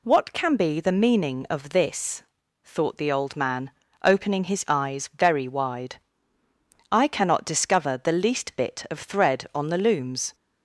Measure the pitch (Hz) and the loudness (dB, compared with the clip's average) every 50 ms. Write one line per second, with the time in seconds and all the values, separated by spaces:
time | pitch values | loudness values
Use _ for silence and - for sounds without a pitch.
0 | _ 226 277 349 - - - - - 330 294 208 180 160 151 156 - 185 185 190 | _ 4 4 4 4 0 -6 -2 0 0 2 2 2 0 0 0 0 0 2 4
1 | 220 240 240 214 165 139 127 127 135 - 170 139 135 143 - 185 160 104 - - | 4 4 4 4 2 0 -4 -6 -4 -6 -6 -6 -6 0 2 2 2 2 -2 -8
2 | - - - - _ _ _ _ _ _ _ _ _ - - - 156 139 - - | -8 -8 -8 -10 _ _ _ _ _ _ _ _ _ -8 -4 -2 -2 -2 -2 -4
3 | 151 147 143 139 139 139 - 151 139 131 127 127 135 139 _ _ _ _ _ _ | -4 -2 -2 -2 -4 -6 -4 -4 -4 -2 -2 -4 -8 -10 _ _ _ _ _ _
4 | - 175 190 196 - 208 196 190 185 180 202 - - - 147 143 139 139 135 139 | 4 4 4 4 2 -2 -2 -2 -2 -2 -4 -4 -2 -2 0 0 0 -4 -6 -8
5 | - - _ - 180 175 160 143 131 127 131 139 135 127 123 123 127 127 - - | -10 -12 _ 2 2 4 4 2 -2 -4 -4 -4 -4 -2 -4 -8 -10 -12 -14 -18
6 | _ _ _ _ _ _ _ _ _ _ _ _ _ _ _ _ _ _ - 220 | _ _ _ _ _ _ _ _ _ _ _ _ _ _ _ _ _ _ 2 2
7 | 269 294 - - 196 175 160 - - - 160 - - - 196 185 143 143 131 123 | 2 2 2 0 2 2 2 0 0 -2 -2 -2 2 2 2 2 2 0 -4 0
8 | _ 165 160 180 185 226 254 - - - _ - 127 - - - - - 160 - | _ 0 0 2 2 0 0 -2 -6 -8 _ -4 -4 -4 -4 -12 -12 -12 -12 -12
9 | - - - 202 190 143 131 131 - - - 147 147 156 170 180 196 233 214 147 | -10 -6 0 2 4 4 2 0 -6 -8 -6 -4 -4 -2 -2 0 2 2 2 2
10 | 127 127 127 127 - - _ _ _ _ _ _ | -2 -6 -6 -6 -8 -8 _ _ _ _ _ _